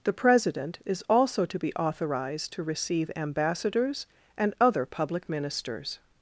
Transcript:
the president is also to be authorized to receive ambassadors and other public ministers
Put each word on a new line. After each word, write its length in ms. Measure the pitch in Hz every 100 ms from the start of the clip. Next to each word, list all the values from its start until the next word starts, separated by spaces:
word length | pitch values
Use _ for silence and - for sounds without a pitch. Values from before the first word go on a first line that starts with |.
the 100 | -
president 640 | 185 247 247 185 147 143 -
is 180 | - 185 -
also 380 | 226 262 -
to 140 | 175 180
be 140 | 160
authorized 760 | - 165 160 156 131 131 156 -
to 120 | -
receive 480 | 160 156 - 165 160 -
ambassadors 880 | 151 147 156 170 208 233 262 285 - _ _ -
and 160 | 208 -
other 260 | 247 196 127
public 420 | - 151 170 -
ministers 720 | 156 143 - - 113 - - _ _